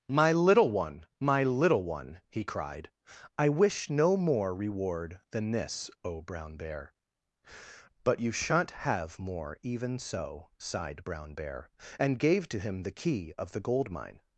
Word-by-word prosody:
"My 155 Hz, +4 st, +7 dB
little 175 Hz, -, +8 dB
one! 80 Hz, -5 st, -3 dB
My 140 Hz, 0 st, +4 dB
little 130 Hz, -, +4 dB
one!" 80 Hz, -1 st, -8 dB
he 110 Hz, -, -5 dB
cried. -, -, -7 dB, 0.5 s
"I 150 Hz, 0 st, +5 dB
wish 200 Hz, +8 st, +4 dB
no 160 Hz, +6 st, +5 dB
more 125 Hz, -, +2 dB
reward 95 Hz, -4 st, -4 dB
than 110 Hz, -1 st, -3 dB
this, 115 Hz, -2 st, -3 dB
O 80 Hz, -3 st, -7 dB
Brown 80 Hz, -3 st, -10 dB
Bear." 80 Hz, -1 st, -9 dB, 1.1 s
"But -, -, +3 dB
you 120 Hz, -1 st, 0 dB
shan't -, -, +2 dB
have 80 Hz, +1 st, -3 dB
more, 85 Hz, -6 st, -7 dB
even 125 Hz, 0 st, -4 dB
so," 130 Hz, -, -7 dB
sighed -, -, -6 dB
Brown 75 Hz, -4 st, -9 dB
Bear, 75 Hz, -3 st, -9 dB, 0.3 s
and 135 Hz, -2 st, +3 dB
gave 165 Hz, +7 st, +4 dB
to -, -, -5 dB
him 95 Hz, -4 st, -5 dB
the 100 Hz, -, -6 dB
key 105 Hz, -, -3 dB
of 85 Hz, -, -7 dB
the 105 Hz, -, -5 dB
gold 120 Hz, +1 st, 0 dB
mine. 85 Hz, -, -11 dB
105 Hz, 160 wpm, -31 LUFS, 85-140 Hz, 1.1 s, little